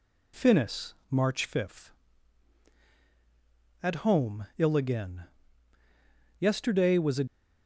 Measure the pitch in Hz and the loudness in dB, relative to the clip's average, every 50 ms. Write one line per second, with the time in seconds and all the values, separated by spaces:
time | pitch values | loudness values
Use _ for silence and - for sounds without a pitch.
0 | _ _ _ _ _ _ - - - 254 220 160 113 - - - - - - _ | _ _ _ _ _ _ -18 2 4 4 4 4 2 -2 -8 -12 -14 -16 -18 _
1 | _ _ 135 131 131 131 131 - - - - 135 101 - - - - - - _ | _ _ -2 0 0 0 -2 -4 -8 -4 -4 -6 -6 -6 -12 -20 -20 -20 -20 _
2 | _ _ _ _ _ _ _ _ _ _ _ _ _ _ _ _ _ _ _ _ | _ _ _ _ _ _ _ _ _ _ _ _ _ _ _ _ _ _ _ _
3 | _ _ _ _ _ _ _ _ _ _ _ _ _ _ _ _ - 180 175 151 | _ _ _ _ _ _ _ _ _ _ _ _ _ _ _ _ -6 -6 -6 -2
4 | - 220 202 156 131 110 101 107 101 - _ - 165 156 151 147 135 127 123 113 | 2 2 2 2 2 0 -6 -10 -12 -14 _ 0 0 2 2 0 0 0 -4 -4
5 | 101 92 90 90 87 _ _ _ _ _ _ _ _ _ _ _ _ _ _ _ | -4 -8 -10 -14 -16 _ _ _ _ _ _ _ _ _ _ _ _ _ _ _
6 | _ _ _ _ _ _ _ _ 175 202 208 - - 247 202 185 185 180 180 180 | _ _ _ _ _ _ _ _ -2 -2 -2 0 -2 0 2 2 4 4 4 2
7 | 160 147 131 135 139 127 _ _ _ _ _ _ _ | 2 0 -2 -2 -4 -6 _ _ _ _ _ _ _